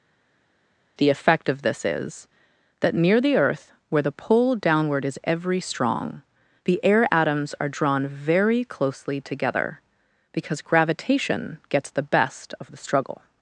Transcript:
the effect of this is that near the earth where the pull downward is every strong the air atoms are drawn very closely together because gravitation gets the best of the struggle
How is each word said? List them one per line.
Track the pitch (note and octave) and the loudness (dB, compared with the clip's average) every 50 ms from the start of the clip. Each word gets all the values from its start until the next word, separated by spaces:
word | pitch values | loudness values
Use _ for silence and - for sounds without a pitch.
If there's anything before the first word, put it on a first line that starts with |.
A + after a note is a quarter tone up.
| _ _ _ _ _ _ _ _ _ _ _ _ _ _ _ _ _ _ _ | _ _ _ _ _ _ _ _ _ _ _ _ _ _ _ _ _ _ _
the | - D3 C#3+ | 2 4 4
effect | C#3+ - - - E3 D#3+ - | 4 4 4 4 4 4 2
of | - C3+ C#3 | -2 -2 0
this | - A2+ - - - | 0 -2 -2 0 -2
is | G2 D2+ D2+ - D3+ - - - _ _ _ _ _ _ _ _ _ _ _ | -2 -2 -2 -6 -8 -10 -14 -20 _ _ _ _ _ _ _ _ _ _ _
that | - E3+ - | -2 0 2
near | E3 E3 F3+ G#3 B3 | 2 2 4 4 4
the | B3 C#4+ C#4 | 2 2 2
earth | G3 C#3+ C3 D3 - - _ _ _ _ _ | 2 2 2 0 -4 -10 _ _ _ _ _
where | D#3+ D3 | -2 0
the | C#3 D3 | 0 0
pull | - - - - A3 A#3 B3 B3+ C4 | -6 -6 -4 0 2 2 2 2 0
downward | G3+ - E3+ D#3 D#3 D#3 D3+ C#3+ C#3 B2+ | 0 0 2 2 2 2 0 0 -2 -2
is | C#3 C3+ - - | -4 -8 -6 -4
every | D#3+ E3 E3+ F3 F#3 F#3 F#3 | -4 -4 -2 -2 -4 -4 -4
strong | - - - - C3 A#2 - - - - - D3 _ _ _ _ _ _ _ _ _ | -4 -8 -4 -2 -2 -2 -2 -2 -6 -8 -10 -12 _ _ _ _ _ _ _ _ _
the | - F3+ - - | -2 -2 2 2
air | G3 G#3 A3 A#3 - | 2 4 4 2 2
atoms | - E3 D#3+ D#3 D3 D3 D3 C#3+ - _ | 2 2 2 2 0 -2 -4 -6 -6 _
are | D3 C#3+ | -6 -6
drawn | C#3 - D#3+ C#3+ C#3 C3+ C3+ | -2 0 0 0 2 0 -2
very | C#3 C#3 C#3+ C#3+ D3+ E3 F#3 G3+ A3 A#3 A#3+ B3 | -4 -6 -6 -2 0 2 2 2 2 2 0 -2
closely | _ - - C#3+ C3+ C3 - - - C#3+ C#3 | _ -4 -2 -2 -2 -2 -4 -8 -6 -6 -6
together | - - C#3+ C3+ C3+ B2 - F2 - - - - _ _ _ _ _ _ _ _ _ _ - | -6 -8 -6 -2 -2 -2 0 -2 -4 -4 -6 -12 _ _ _ _ _ _ _ _ _ _ -8
because | E3+ - - D#3 - | -8 -6 -6 -8 -8
gravitation | - - E3+ E3 D#3+ D#3+ E3 - - - C4+ C4+ - - - - - - - - _ _ | -2 2 4 4 4 2 0 -4 0 0 0 0 0 -2 -4 -4 -4 -10 -12 -14 _ _
gets | - C#3+ - - | -2 -2 -2 -2
the | _ - | _ -6
best | D3 - - D#3 A2+ - - - - _ - - | -2 2 2 2 2 0 -4 -14 -16 _ -16 -16
of | B2 - | -14 -18
the | C#3 | -16
struggle | - - - - C3+ B2+ - - - _ _ _ _ | -18 -6 0 0 0 0 -2 -12 -14 _ _ _ _